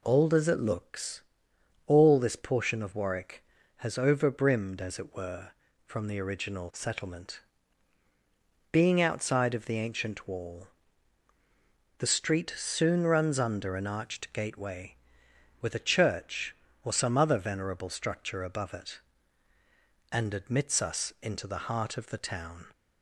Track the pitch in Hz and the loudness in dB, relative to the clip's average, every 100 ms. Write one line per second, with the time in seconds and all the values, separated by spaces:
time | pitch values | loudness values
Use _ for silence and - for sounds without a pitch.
0 | - 131 160 156 156 - 107 90 _ - | 6 4 6 4 2 0 0 -2 _ -12
1 | - - _ _ _ _ _ _ - 147 | -12 -12 _ _ _ _ _ _ 6 8
2 | 156 139 117 - - 127 - 113 101 104 | 10 8 4 -2 -2 0 0 -2 -4 -2
3 | 98 92 - - _ _ _ _ 117 127 | -2 -2 -6 -20 _ _ _ _ -6 0
4 | 135 143 147 127 139 120 95 92 92 - | 2 4 2 4 4 4 0 -6 -8 -8
5 | 85 - 92 90 95 _ _ _ _ 117 | -10 -8 -8 -8 -14 _ _ _ _ -6
6 | 107 101 95 98 - 98 87 - - 110 | -4 -2 -2 -4 -4 -6 -8 -6 -6 -4
7 | 92 90 95 - _ _ _ _ _ _ | -8 -10 -12 -16 _ _ _ _ _ _
8 | _ _ _ _ _ _ _ 160 175 180 | _ _ _ _ _ _ _ 4 6 4
9 | 170 131 - 127 123 117 - 113 113 110 | 2 0 0 2 2 0 -4 -4 -2 -4
10 | 110 101 - 92 87 87 92 _ _ _ | -6 -6 -8 -8 -8 -12 -18 _ _ _
11 | _ _ _ _ _ _ _ _ _ _ | _ _ _ _ _ _ _ _ _ _
12 | 117 - - 160 175 - - - 165 175 | -2 -2 0 0 0 -10 -8 0 2 4
13 | 170 160 160 135 117 104 95 95 101 104 | 4 4 4 2 0 0 -2 -4 -4 -6
14 | 110 - - - 107 - 98 90 92 _ | -6 -10 -8 -6 -6 -6 -8 -8 -14 _
15 | _ _ _ _ _ _ 117 - - - | _ _ _ _ _ _ -4 -4 0 4
16 | 160 85 - - - - _ _ 120 - | 4 2 -8 -8 -8 -12 _ _ -4 0
17 | 123 127 156 120 101 98 95 90 92 - | 2 4 4 2 0 -4 -4 -6 -8 -6
18 | 113 - - 95 92 104 98 92 - - | -6 -6 -8 -6 -6 -6 -6 -8 -12 -18
19 | _ _ _ _ _ _ _ _ _ _ | _ _ _ _ _ _ _ _ _ _
20 | _ 117 110 98 - 123 143 - 85 - | _ -2 -2 -4 -2 -2 0 -2 -2 -6
21 | - - 120 98 98 95 - 117 107 - | -8 -8 -8 -8 -8 -8 -4 -4 -2 -6
22 | - 110 - 90 82 85 - _ _ _ | -8 -10 -8 -8 -10 -14 -20 _ _ _